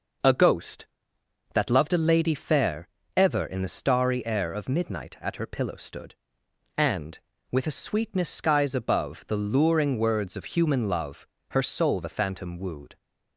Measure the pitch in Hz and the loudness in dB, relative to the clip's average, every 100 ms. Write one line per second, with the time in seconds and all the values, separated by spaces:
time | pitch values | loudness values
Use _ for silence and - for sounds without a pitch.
0 | _ _ 135 131 175 87 - - - _ | _ _ 2 6 4 4 -2 -10 -12 _
1 | _ _ _ _ _ 110 104 123 143 175 | _ _ _ _ _ -4 2 2 2 0
2 | 160 165 160 151 - 151 104 76 - _ | 2 2 2 -2 0 2 2 -4 -12 _
3 | _ - 190 117 82 95 95 - - 127 | _ 2 2 2 -2 -2 -2 0 0 2
4 | 127 127 117 107 85 98 104 143 175 87 | 2 0 -2 -2 -2 -4 -2 -2 -2 -6
5 | 65 - 90 - 113 - 117 - - 73 | -8 -8 -8 -6 -8 -4 -6 -6 -10 -10
6 | - - _ _ _ _ _ - 147 92 | -14 -18 _ _ _ _ _ -2 0 0
7 | 76 - _ _ _ 127 151 - - 214 | -6 -14 _ _ _ -2 0 -2 0 -2
8 | 226 185 170 - 160 147 143 127 117 98 | -2 -2 0 0 2 2 2 0 0 0
9 | 73 78 - 104 104 127 160 160 143 120 | 0 -10 -4 -2 0 2 4 2 2 2
10 | 113 110 98 101 - 165 160 135 107 87 | 2 0 -2 -6 -4 0 2 2 0 0
11 | 73 69 - _ _ 131 - - 160 98 | -4 -10 -18 _ _ 0 2 2 2 2
12 | 82 - 98 92 90 87 95 76 69 - | -2 -2 -2 -2 -6 -6 -6 -6 -12 -20
13 | _ _ _ | _ _ _